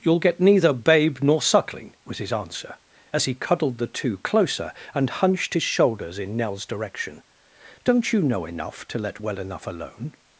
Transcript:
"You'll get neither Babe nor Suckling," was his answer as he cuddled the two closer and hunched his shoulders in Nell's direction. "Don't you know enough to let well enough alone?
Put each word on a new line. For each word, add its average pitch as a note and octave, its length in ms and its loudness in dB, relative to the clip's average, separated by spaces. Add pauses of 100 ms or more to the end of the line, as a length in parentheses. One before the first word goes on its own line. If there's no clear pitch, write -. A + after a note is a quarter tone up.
"You'll E3 160 4
get F3 200 2
neither F3+ 340 6
Babe D3+ 480 4
nor D3 200 4
Suckling," - 540 0 (100)
was - 120 -10
his G#2 160 -4
answer - 420 -8 (380)
as D3 120 0
he C3 100 -2
cuddled C3+ 420 -2
the A#2 100 -2
two A2 320 -4
closer - 540 0 (200)
and C3+ 160 0
hunched - 460 0
his E3 100 -2
shoulders G2+ 560 -2
in G2+ 180 -6
Nell's G#2 280 -4
direction. G2+ 580 -8 (640)
"Don't A#3+ 280 2
you G#3+ 80 4
know A2+ 240 0
enough E2 440 -10
to A#2+ 100 -6
let G#2 220 -6
well G#2 200 -6
enough F#2+ 280 -10
alone? F2+ 480 -10 (260)